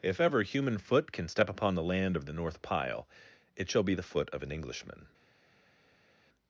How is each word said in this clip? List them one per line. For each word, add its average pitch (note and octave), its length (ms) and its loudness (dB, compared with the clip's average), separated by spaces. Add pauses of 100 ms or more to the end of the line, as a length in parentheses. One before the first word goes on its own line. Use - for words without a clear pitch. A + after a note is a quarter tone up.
If - 180 -2
ever D#3 220 4
human B2 380 0
foot C3+ 320 2
can E2 160 -4
step - 240 2
upon F#2+ 260 0
the E2+ 80 0
land F#2 320 2
of C#2+ 100 -2
the C#2+ 60 -8
North D#2+ 300 -6
Pile, C2 440 -2 (520)
it F#2 120 -4
shall A2+ 140 4
be F#2 120 2
the F2 100 -2
foot - 300 -2
of C#2+ 100 -6
an C#2 100 -8
Englishman. - 560 -10 (1400)